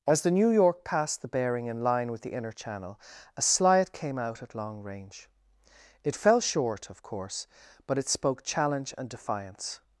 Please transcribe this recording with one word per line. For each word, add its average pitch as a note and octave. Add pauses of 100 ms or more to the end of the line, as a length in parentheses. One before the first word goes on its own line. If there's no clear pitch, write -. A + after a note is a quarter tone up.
As D3+
the F3
New G3+
York F#3
passed D3+
the C#3+
bearing B2
in A#2
line B2
with A2+
the -
inner A2+
channel, G2+ (380)
a D3+
sliot F#3
came C#3
out A#2
at -
long G#2+
range. G2 (760)
It C#3+
fell A3+
short, A#2+
of -
course, G2 (400)
but C#3
it C3+
spoke C3+
challenge C#3+
and C3
defiance. G#2 (180)